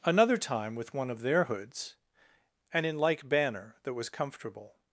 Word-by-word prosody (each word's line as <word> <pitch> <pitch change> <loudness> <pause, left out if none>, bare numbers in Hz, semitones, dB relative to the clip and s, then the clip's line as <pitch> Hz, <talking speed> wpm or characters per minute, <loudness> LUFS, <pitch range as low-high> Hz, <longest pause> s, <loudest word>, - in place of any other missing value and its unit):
Another 225 +8 +7
time 115 - -3
with 115 +4 -8
one 130 -2 -2
of 115 -2 -8
their 150 +8 +4
hoods, 105 - -6 0.8
and 165 -1 +3
in 160 -1 -1
like 155 -2 +2
banner 120 -8 +1
that 130 - -5
was 115 -1 -5
comfortable. 145 -3 -8
140 Hz, 170 wpm, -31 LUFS, 115-160 Hz, 0.8 s, Another